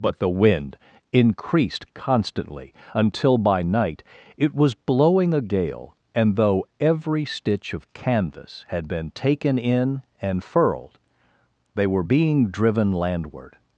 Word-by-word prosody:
But - - -1
the - - +1
wind 90 -7 +2 0.4
increased 115 -5 +2
constantly - - -3 0.2
until 125 +5 +3
by 100 -5 +2
night 90 -3 -1 0.3
it 150 +1 0
was 145 -4 +3
blowing 165 +8 +3
a 145 - +2
gale, 95 - -4 0.2
and 110 -3 +2
though 100 -4 +2
every 155 0 +1
stitch 105 -7 -4
of - - -11
canvas 110 - -4
had 85 -3 -5
been 80 -2 -6
taken 140 -1 0
in 125 +3 0 0.2
and 95 -1 -3
furled, - - -1 0.8
they 100 -1 +1
were 95 -1 0
being 140 - +3
driven 105 +1 +1
landward. 85 -3 -5
110 Hz, 130 wpm, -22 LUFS, 95-135 Hz, 0.8 s, until